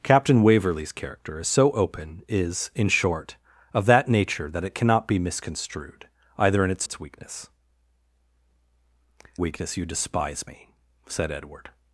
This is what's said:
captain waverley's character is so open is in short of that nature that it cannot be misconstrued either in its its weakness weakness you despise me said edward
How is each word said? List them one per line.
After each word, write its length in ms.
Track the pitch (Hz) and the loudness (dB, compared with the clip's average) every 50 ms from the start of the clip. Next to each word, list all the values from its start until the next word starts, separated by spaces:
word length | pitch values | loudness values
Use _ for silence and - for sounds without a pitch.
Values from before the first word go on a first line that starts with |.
| - | 6
captain 380 | - 135 135 - - 135 117 104 | 6 4 6 6 6 4 6 8
waverley's 480 | 110 110 110 95 92 82 78 76 - | 6 6 6 4 0 -4 -4 -8 -10
character 480 | - - - 67 67 _ _ - 78 78 | -10 -10 -12 -12 -12 _ _ -12 -10 -8
is 80 | 82 | -6
so 240 | - - 135 135 147 | 0 2 4 4 4
open 520 | - 113 95 85 - 82 78 76 80 90 - | 4 2 -2 -2 -2 -12 -14 -14 -16 -18 -10
is 440 | - 110 98 90 85 87 - - - _ | -4 -2 -2 -2 -2 -4 -6 -8 -8 _
in 160 | - 104 98 | 0 2 2
short 480 | - - - 92 82 80 - - - _ _ _ _ _ _ _ - | 2 2 2 0 -2 -2 -8 -14 -20 _ _ _ _ _ _ _ -4
of 120 | 117 98 | 0 4
that 220 | 117 120 131 139 | 6 6 6 6
nature 420 | - 117 104 98 - - - 78 76 | 4 2 2 2 2 -2 -6 -6 -6
that 140 | 80 87 87 | -6 -6 -6
it 120 | 95 _ | -6 _
cannot 320 | - 120 117 113 110 - | 0 2 2 2 2 2
be 120 | - 107 92 | 0 0 0
misconstrued 880 | 90 90 - - - 90 80 - - - - - 71 71 - _ - _ _ _ _ _ _ | 0 -2 -4 -6 -8 -10 -10 -10 -10 -10 -12 -12 -12 -14 -18 _ -20 _ _ _ _ _ _
either 260 | - 107 98 98 101 95 | 2 2 4 4 4 2
in 80 | 92 | 2
its 140 | 95 - | 0 -4
its 180 | - - - - | -6 -10 -8 -12
weakness 500 | 80 71 - - - - - - - _ _ _ _ _ _ _ _ _ _ _ _ _ _ _ _ _ _ _ _ _ _ _ _ _ _ _ _ _ _ _ _ _ _ _ - - _ - | -14 -16 -16 -20 -18 -16 -16 -16 -16 _ _ _ _ _ _ _ _ _ _ _ _ _ _ _ _ _ _ _ _ _ _ _ _ _ _ _ _ _ _ _ _ _ _ _ -20 -16 _ -4
weakness 380 | 90 82 76 - 90 - - | -4 -4 -2 -6 -8 -6 -6
you 80 | 98 87 | -6 -6
despise 640 | 82 82 - - - - 87 76 71 73 - - | -6 -6 -6 -6 -4 -4 -4 -4 -4 -6 -10 -12
me 220 | - 80 - - _ _ _ _ _ _ _ _ | -12 -16 -20 -20 _ _ _ _ _ _ _ _
said 240 | - - - 82 76 | -8 -4 -4 -4 -4
edward 400 | 73 71 73 73 73 71 _ - _ _ _ _ | -4 -8 -10 -14 -18 -20 _ -20 _ _ _ _